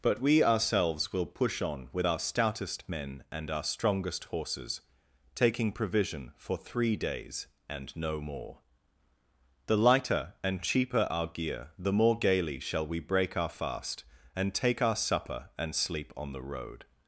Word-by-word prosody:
But - - +2
we 150 +4 +7
ourselves 90 -8 +3
will 90 -2 0
push - - -1
on 65 -4 -4
with 90 0 +1
our 85 -2 +3
stoutest 110 -5 -1
men 70 -5 -6
and 80 -1 -5
our 75 -1 -2
strongest 95 -5 0
horses, - - -4 0.5
taking 115 -3 +3
provision 95 - -1
for - - -4
three 120 -2 0
days - - -4 0.2
and 70 -3 -8
no 80 -1 -2
more: 75 -1 -9 1.1
the 110 - +4
lighter 125 +4 +4
and 95 -1 -1
cheaper 125 +2 +3
our 85 0 0
gear 80 -4 -5
the 95 +1 -1
more 110 +3 +5
gaily 90 - +2
shall 80 -1 -2
we 85 +1 -3
break 95 +3 +1
our - - +1
fast - - -5 0.3
and 95 +1 0
take 125 +3 +2
our 115 -2 +4
supper - - -1
and 80 -2 -3
sleep 75 -1 0
on 75 -2 -7
the 65 -1 -8
road. 70 +1 -9
90 Hz, 160 wpm, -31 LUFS, 75-110 Hz, 1.1 s, we